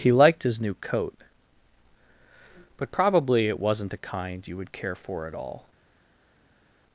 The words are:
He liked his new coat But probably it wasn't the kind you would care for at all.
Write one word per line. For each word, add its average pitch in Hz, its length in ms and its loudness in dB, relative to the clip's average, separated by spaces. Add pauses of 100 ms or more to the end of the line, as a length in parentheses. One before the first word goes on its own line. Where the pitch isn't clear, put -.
He 127 100 6
liked 143 300 6
his 117 180 -2
new 107 140 -4
coat - 400 -6 (1700)
But 139 120 -6
probably 139 560 2
it 107 120 -2
wasn't 107 320 0
the - 80 -8
kind 90 500 -10
you 87 80 -10
would 95 160 -12
care 92 240 -8
for 82 320 -10
at 80 60 -12
all. 65 320 -12 (1300)